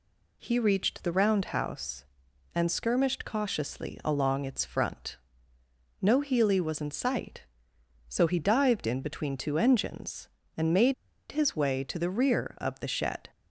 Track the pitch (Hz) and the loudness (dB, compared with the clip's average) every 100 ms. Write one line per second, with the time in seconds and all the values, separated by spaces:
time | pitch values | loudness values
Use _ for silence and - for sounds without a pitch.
0 | _ _ _ _ - 240 220 190 - - | _ _ _ _ -2 2 4 2 0 -2
1 | 175 175 208 214 - 123 120 135 - - | -2 2 4 2 0 -2 -2 -6 -10 -12
2 | _ _ _ _ _ 170 170 - 226 247 | _ _ _ _ _ -2 0 0 -2 0
3 | 269 - - 214 208 - - - - - | 0 -2 -6 -4 -4 -4 -6 -6 -10 -4
4 | - 143 135 135 139 - - - 110 - | -2 0 0 0 -4 -6 -4 0 -2 -2
5 | - - _ _ _ _ _ _ _ _ | -14 -16 _ _ _ _ _ _ _ _
6 | 185 262 285 247 214 190 156 156 147 - | 2 2 4 2 4 2 0 -2 -4 -2
7 | 247 269 - - - _ _ _ _ _ | -2 -2 -6 -16 -20 _ _ _ _ _
8 | - - 165 170 190 247 269 220 113 127 | -8 2 2 2 2 4 4 2 0 -2
9 | 135 - 147 135 - 147 240 254 - - | -4 -4 -4 -2 -2 2 4 4 0 -8
10 | - - - _ _ - 160 175 254 262 | -10 -12 -16 _ _ -2 2 4 4 0
11 | _ _ - 190 202 151 143 131 139 165 | _ _ -6 -2 0 2 0 0 -4 -2
12 | 175 196 269 170 117 - 135 - - - | -2 0 2 2 -2 -4 -6 -4 -6 -2
13 | - - - _ _ | -4 -4 -12 _ _